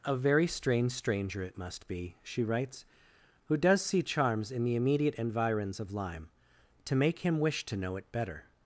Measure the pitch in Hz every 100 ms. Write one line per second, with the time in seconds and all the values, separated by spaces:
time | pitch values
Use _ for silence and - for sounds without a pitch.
0 | - 135 139 147 170 - 135 120 123 123
1 | - 101 98 98 90 - 90 - - 90
2 | 87 - - - 110 117 131 - - _
3 | _ _ _ _ - 156 175 196 - 190
4 | - - 131 110 107 127 120 117 127 147
5 | 147 143 117 110 113 107 101 95 98 101
6 | 95 80 80 _ _ _ _ _ - 135
7 | 147 170 175 160 156 143 - 101 92 95
8 | - 117 104 76 - _